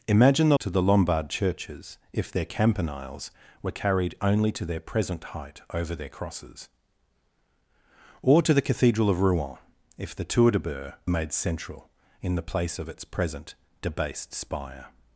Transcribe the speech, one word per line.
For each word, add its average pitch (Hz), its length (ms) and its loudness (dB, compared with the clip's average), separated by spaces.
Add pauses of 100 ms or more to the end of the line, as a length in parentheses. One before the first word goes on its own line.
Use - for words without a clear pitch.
Imagine 135 420 6
the 143 100 6
to - 100 -2
the 90 140 2
Lombard 85 480 4
churches - 680 -6 (140)
if - 200 -4
their 87 120 -2
campaniles 76 840 -2 (320)
were 95 80 -4
carried 92 500 -2
only 104 300 2
to 104 160 -8
their 80 140 -6
present 95 440 -4
height - 360 -12 (120)
over 85 220 -4
their 76 140 -10
crosses; - 600 -14 (1500)
or 151 220 6
to 160 100 2
the 139 160 4
Cathedral 113 400 4
of 90 120 2
Rouen, 82 360 2 (400)
if 98 200 -10
the 95 80 -6
Tour 120 260 4
de 101 80 0
Beurre 69 400 -6 (120)
made 80 220 0
central, 80 560 -6 (320)
in 90 140 -2
the 87 80 0
place 87 380 -4
of 76 100 -8
its - 140 -14
present 76 500 -6 (260)
debased 78 540 -6
spire! 67 540 -10 (280)